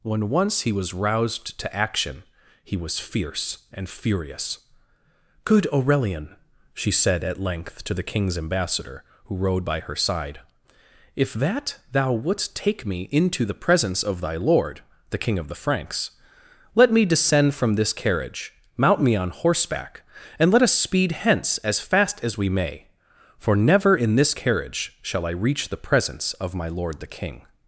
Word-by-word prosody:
When 110 -2 -2
once 190 +8 +2
he 115 - -1
was 95 -3 -4
roused 110 +3 -2
to - - -6
action, - - -1 0.4
he - - -6
was 85 -4 -3
fierce - - -4
and 95 -1 -9
furious. 95 -4 -4 0.9
"Good 215 -2 +5
Aurelian," 130 - 0 0.4
she - - -2
said 95 -2 +3
at 95 +1 -4
length 85 -2 -7
to - - -4
the - - -6
king's 95 -5 -1
ambassador, 90 +2 -3 0.2
who 95 - -7
rode 95 -1 -1
by 80 -2 -3
her - - -10
side: 70 +2 -2 0.8
"if 135 - 0
that 220 - -2
thou 135 -1 +2
wouldst 170 - -2
take 205 +1 -2
me 95 -2 -6
into 155 -3 +2
the 100 - -7
presence 105 - +3
of 95 -4 -3
thy 80 -2 -4
lord, 165 - +1 0.3
the - - -3
king - - -1
of - - -7
the - - -11
Franks, - - -2 0.6
let 250 0 +8
me 225 -1 +6
descend 155 -4 +5
from 120 -6 0
this 110 +1 +2
carriage, - - -3 0.2
mount - - +4
me 120 -4 +4
on 90 -3 -2
horseback, 170 - -1 0.4
and 165 +3 +6
let 240 +3 +7
us 245 - +6
speed 185 -7 +3
hence 215 +5 +2
as 105 -1 0
fast 205 +2 +2
as 115 -2 -3
we 100 -1 0
may, 95 -2 -3 0.5
for 105 - +1
never 195 - +6
in 115 -2 +1
this 145 +3 +5
carriage 145 - -2
shall 90 -2 -4
I 85 - -3
reach 115 +12 -1
the - - -10
presence - - +1
of 95 -1 -7
my 85 -2 -5
lord, 85 -3 -6
the - - -13
king." - - -10
110 Hz, 170 wpm, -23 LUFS, -, 0.9 s, let